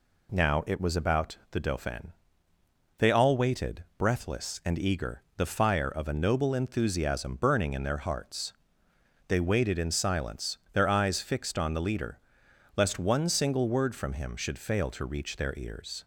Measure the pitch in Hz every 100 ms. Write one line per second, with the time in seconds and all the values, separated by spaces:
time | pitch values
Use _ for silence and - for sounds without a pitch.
0 | _ _ - 95 78 76 - 95 90 85
1 | 82 80 80 - _ 87 76 65 - 58
2 | 80 - _ _ _ _ _ _ _ _
3 | 110 113 131 127 123 123 64 - - _
4 | 101 123 - 64 - - 85 85 95 92
5 | 64 58 _ - 87 - 110 92 67 73
6 | 76 76 90 131 139 131 127 123 113 87
7 | 73 69 65 65 127 139 76 69 69 73
8 | 92 64 - - - _ _ _ _ _
9 | _ _ - 92 87 110 113 85 82 -
10 | 98 87 60 - - - _ 101 98 101
11 | 98 90 - 131 - - 80 80 90 107
12 | 60 - _ _ _ _ _ - 101 -
13 | 90 127 170 - 143 131 120 127 131 110
14 | 69 67 64 60 - 71 - 107 69 -
15 | 65 71 - - 69 69 58 55 - -